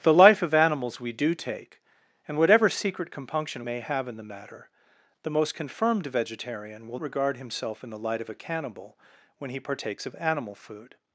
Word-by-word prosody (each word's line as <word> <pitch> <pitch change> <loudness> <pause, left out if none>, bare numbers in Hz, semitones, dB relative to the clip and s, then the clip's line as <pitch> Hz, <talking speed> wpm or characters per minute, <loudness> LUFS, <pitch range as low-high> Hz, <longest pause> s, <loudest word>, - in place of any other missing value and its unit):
The 160 - +7
life 195 +3 +11
of 175 -3 -1
animals 155 -6 +3
we 120 -1 -5
do 150 +8 0
take, - - -9 0.5
and 150 - -6
whatever 205 +8 +7
secret 185 -4 -3
compunction 145 -2 -6
may 120 0 -5
have 135 +1 -3
in 115 - -9
the 110 - -12
matter, 100 -1 -15 0.5
the 160 - -4
most 155 0 +1
confirmed 195 - -1
vegetarian 115 -3 -6
will 125 +2 -7
regard 140 -2 -2
himself 115 -3 -7
in 120 - -11
the 110 - -10
light 115 +1 -3
of 115 - -10
a - - -7
cannibal 165 +7 -8 0.4
when 140 -3 -9
he 135 - -6
partakes 135 -7 -6
of - - -10
animal 145 -11 -2
food. 110 +4 -17
135 Hz, 190 wpm, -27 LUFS, 115-160 Hz, 0.5 s, life